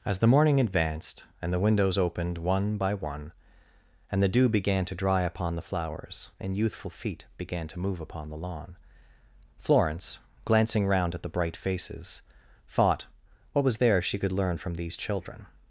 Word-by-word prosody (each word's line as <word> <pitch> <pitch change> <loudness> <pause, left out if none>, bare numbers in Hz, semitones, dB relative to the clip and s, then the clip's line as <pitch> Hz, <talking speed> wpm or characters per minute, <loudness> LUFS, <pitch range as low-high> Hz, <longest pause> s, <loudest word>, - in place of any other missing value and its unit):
As 100 - 0
the 115 - +4
morning 145 +3 +7
advanced, 90 -7 0 0.2
and 85 +1 -1
the 90 - +1
windows 100 -2 +4
opened 85 -2 -1
one 95 +5 0
by 95 0 0
one, 75 -2 -7 0.8
and 95 0 +2
the 100 - +5
dew 125 +5 +5
began 100 -3 +2
to 95 - -6
dry 95 +1 +2
upon 85 -1 -2
the 85 - -4
flowers 80 -4 -6
and 95 0 -4
youthful 110 -2 -2
feet - - -7
began 85 -2 -5
to 80 +3 -9
move 95 -2 -3
upon 75 -1 -9
the 75 - -8
lawn, 90 0 -9 0.8
Florence, 80 +3 +2 0.3
glancing 110 -2 +4
round 90 -3 +2
at 85 - -7
the - - -6
bright 85 -2 -2
faces, 95 +1 -3 0.4
thought - - +3 0.5
what 145 - +3
was 130 -5 +4
there 115 -7 +5
she 95 - 0
could 100 -1 -1
learn 95 -2 0
from 85 +2 -6
these 85 0 -3
children? 105 +3 -5
95 Hz, 175 wpm, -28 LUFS, 85-100 Hz, 0.8 s, morning